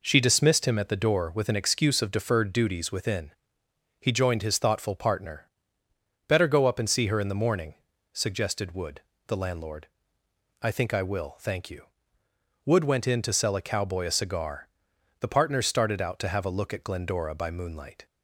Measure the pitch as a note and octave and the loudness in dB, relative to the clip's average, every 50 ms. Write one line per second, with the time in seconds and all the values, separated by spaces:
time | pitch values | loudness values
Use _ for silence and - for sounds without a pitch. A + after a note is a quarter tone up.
0 | - - - C#3 B2 B2 - - C#3+ D3+ - - - C3 A2+ G#2+ G2+ - G#2+ G2 | -2 4 4 4 6 6 4 6 6 4 4 4 0 0 0 0 0 -2 -2 2
1 | A#2 A2 G#2 F#2 E2+ D#2+ E2 A2 G#2+ - G#2+ G#2 F#2+ - - - D#3 D3 C3 - | 2 2 2 2 0 -2 -4 -4 -2 0 -2 -2 0 -2 0 2 2 2 2 2
2 | A#2 G2 - G#2+ - - B2 A2+ A2 G2 F#2 A#2+ A#2 G2+ F#2 E2+ E2 - - F#2 | -2 0 -2 -4 0 2 2 2 2 2 2 2 2 2 0 -4 -4 -6 -6 -4
3 | - A#2 G#2 F2+ D#2 D2 _ _ _ _ _ _ _ _ _ _ _ _ _ _ | -2 -2 -4 -4 -6 -10 _ _ _ _ _ _ _ _ _ _ _ _ _ _
4 | - C3+ A#2+ A#2+ C3 B2+ A#2+ G#2+ - A2 - - - A2+ G#2+ - - G#2+ G2 - | -2 0 2 4 2 2 2 0 0 -2 -2 2 2 2 2 0 -2 -6 -6 0
5 | - A#2 G2+ E2+ F#2+ E2+ D#2 D2+ - _ _ _ _ _ _ _ _ _ _ _ | 0 0 0 0 -4 -10 -12 -12 -16 _ _ _ _ _ _ _ _ _ _ _
6 | _ _ _ _ _ - D3+ E3 F3 D3 D3 D3 C3+ B2+ A#2 - A2+ G#2 - - | _ _ _ _ _ 2 4 4 4 4 4 4 4 4 2 0 -2 0 0 0
7 | A#2+ F#2+ A2 G#2+ G2+ G2 F#2+ G2+ A2 A#2 G#2+ F2+ D#2+ D#2 - _ _ _ _ _ | 2 2 2 0 0 0 0 0 0 0 0 -2 -4 -10 -14 _ _ _ _ _
8 | _ _ _ - - A2+ F#2+ - G#2+ F#2+ - - G#2 F2 E2+ F#2+ F2 D2+ D2 - | _ _ _ -6 -6 -4 -2 -2 -2 -2 -2 -4 -6 -6 -6 -6 -8 -8 -8 -14
9 | _ _ _ _ _ - A2 F#2+ F#2+ F#2 F2 E2 D#2+ D#2 D2+ D#2 - _ _ _ | _ _ _ _ _ -6 -4 -2 -2 -4 -4 -6 -8 -10 -10 -12 -14 _ _ _
10 | _ _ _ _ _ _ _ _ _ _ _ _ - A2+ - - B2 A2 - G2+ | _ _ _ _ _ _ _ _ _ _ _ _ -4 -2 0 0 -2 0 0 -2
11 | F#2+ F#2 G2 F#2 D#2 C#2+ - - - A2 G2 F2+ - - D2+ C#2+ - _ _ _ | -2 -2 -2 -4 -4 -6 -10 -8 -6 -4 -4 -4 -6 -10 -16 -16 -18 _ _ _
12 | _ _ _ _ _ _ _ _ _ _ _ _ _ C3+ D#3+ F3+ D#3 C#3+ C#3 B2+ | _ _ _ _ _ _ _ _ _ _ _ _ _ 4 4 4 4 2 0 0
13 | - B2 B2 A#2+ A2 - G#2 - - G#2 G2 G2 - - - G#2 G2+ F#2+ F#2+ F#2 | 2 0 0 0 0 0 0 0 0 0 0 -2 -2 -2 -2 -2 0 0 -2 -2
14 | F2+ E2+ - - G#2+ F2+ F#2+ E2+ D#2+ D2+ C#2+ - - _ _ _ _ _ _ _ | -2 0 -2 -2 -2 -2 -4 -4 -4 -6 -8 -10 -14 _ _ _ _ _ _ _
15 | _ _ _ _ - - - C#3 D#3 D3+ C#3+ C3 A#2 - - B2+ A2+ G#2 G#2 F#2+ | _ _ _ _ -8 2 2 2 2 4 0 0 0 2 2 2 2 2 0 -2
16 | F#2+ E2+ F#2 _ - F#2 F2+ G2+ F#2 F#2+ F#2 G2 G2 - - F#2 _ - F#2+ F#2 | -2 -4 -4 _ -4 -2 -2 0 -2 -2 -2 -2 -4 -4 -6 -8 _ -6 -4 -4
17 | F2+ F2 F#2+ F2 D#2+ D#2 D#2 D#2 E2+ E2 E2 F2 F2+ E2+ D#2+ D2+ C#2+ C2 - - | -2 -2 -2 -2 -2 -4 -4 -4 -6 -6 -4 -6 -8 -8 -8 -10 -12 -14 -18 -20
18 | - _ _ _ | -20 _ _ _